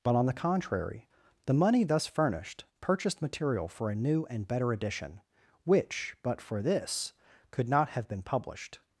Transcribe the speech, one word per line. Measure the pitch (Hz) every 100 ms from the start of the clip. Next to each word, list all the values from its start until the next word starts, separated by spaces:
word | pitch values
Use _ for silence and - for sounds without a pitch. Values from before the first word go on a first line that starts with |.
But | 123
on | 120
the | 127
contrary, | 127 170 185 - 92 82 110 _ _ _ _
the | -
money | 135 190 240
thus | 175 156 -
furnished, | - 151 82 92 - - _
purchased | - 190 202 -
material | 151 - 147 113 85
for | - 110
a |
new | 104 131 160
and | 156 117 98
better | 123 123
edition, | 110 104 - 76 87 _ _ _ _
which, | 165 190 - - - -
but | 123 120
for | - 107
this, | 117 190 - - - _ _ - _
could | - 120
not | 143 151
have | 123 110
been | 101
published. | - 127 - - - - _ _